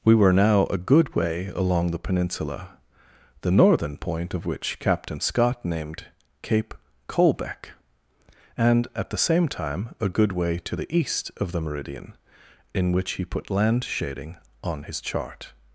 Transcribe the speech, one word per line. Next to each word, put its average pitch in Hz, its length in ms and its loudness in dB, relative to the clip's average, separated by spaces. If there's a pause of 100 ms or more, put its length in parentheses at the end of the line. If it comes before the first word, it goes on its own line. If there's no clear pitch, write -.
We 113 120 8
were 98 180 6
now 101 320 4
a 92 140 -2
good 147 360 4
way 87 380 -2
along 87 380 2
the 85 80 -4
peninsula, 90 800 -4 (640)
the 92 100 0
northern 87 460 4
point 85 360 -4
of 85 140 -4
which - 320 -6
Captain 85 400 -2
Scott - 440 0
named 80 420 -4 (360)
Cape - 320 -2 (340)
Colbeck, - 680 0 (840)
and 120 400 4
at 113 140 -4
the 101 80 -6
same 170 320 2
time 80 500 -6
a 98 80 -2
good 101 240 2
way 87 280 0
to - 180 -6
the 85 100 -6 (100)
east - 420 -4
of 90 140 -2
the 85 100 -2
meridian 73 520 -8 (600)
in 90 160 2
which 90 220 -2
he 90 120 -4
put - 240 -6
land 110 340 0
shading 71 520 -8 (260)
on 78 220 -6
his - 180 -10
chart. - 540 -8 (200)